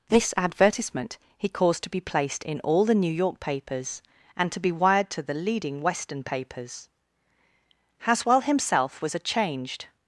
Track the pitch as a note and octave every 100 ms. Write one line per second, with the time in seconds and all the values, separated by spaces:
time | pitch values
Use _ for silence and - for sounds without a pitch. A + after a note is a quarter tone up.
0 | _ A3+ - - F3+ - G3 - - C3
1 | A#2+ - _ _ G3+ - F3+ E3+ - F#3
2 | - D#3+ C#3+ - D#3 D3+ - E3 G#3+ G#3+
3 | F3 D#3+ F#3 - - C#3 - C3 C3 -
4 | _ _ _ - F3 F#3 F3+ E3 F#3 G3
5 | G3+ - D3 D3 F#3 A3+ D3+ C#3+ D#3+ -
6 | - C#3+ B2+ C3+ C3 - B2 - - _
7 | _ _ _ _ _ _ _ _ _ _
8 | - A#3 A#3 C4 C4 C#4+ - D#3+ C3 -
9 | D#3+ E3+ - A#3 G3 C3 C3 - - _